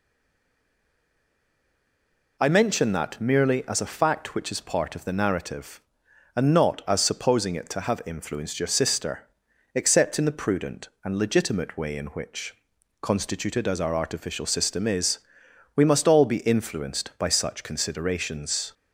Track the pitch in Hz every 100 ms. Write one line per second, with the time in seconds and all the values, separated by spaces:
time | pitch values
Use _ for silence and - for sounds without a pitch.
0 | _ _ _ _ _ _ _ _ _ _
1 | _ _ _ _ _ _ _ _ _ _
2 | _ _ _ _ 135 180 226 - 123 90
3 | 76 - 113 139 135 127 - 101 101 -
4 | 160 147 - 107 - 104 - 90 78 85
5 | - 92 104 90 - 71 - - _ _
6 | _ _ _ - 135 165 113 - - 98
7 | - - - 123 98 85 - 95 95 113
8 | - 80 - 73 78 - 87 - 123 -
9 | 80 65 _ _ _ _ _ 127 - 170
10 | 143 - 151 147 - 92 69 - - _
11 | 95 98 104 175 - 98 78 - 76 73
12 | 73 - - - - _ _ _ _ _
13 | - 101 - 98 107 120 104 87 82 82
14 | 80 87 90 - 78 - - 87 110 92
15 | 87 - _ _ _ _ _ - 151 143
16 | - 156 127 110 113 113 - 80 69 -
17 | - _ 87 - - - - 78 - 80
18 | 87 90 - 76 73 - - _ _